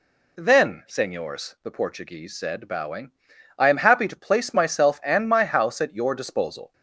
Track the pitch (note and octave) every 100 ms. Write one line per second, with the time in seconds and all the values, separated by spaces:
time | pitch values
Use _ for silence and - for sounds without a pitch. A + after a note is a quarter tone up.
0 | _ _ _ - E3+ C4+ D#3+ D#2 _ -
1 | G2+ F2 D#2+ C#2+ - _ A2 - F#2+ -
2 | E2 E2+ D#2+ - E2+ E2 D#2+ F2 D2+ F2
3 | C3+ _ _ - _ - C3+ C#3+ G3 A#3+
4 | G#3+ - - G#3+ A#3+ G3+ D#3+ - D3 C#3+
5 | C#3 F3 A3 A3+ G3 C#3+ A2+ - D3+ G2+
6 | B2 B2+ B2+ - C3 - - _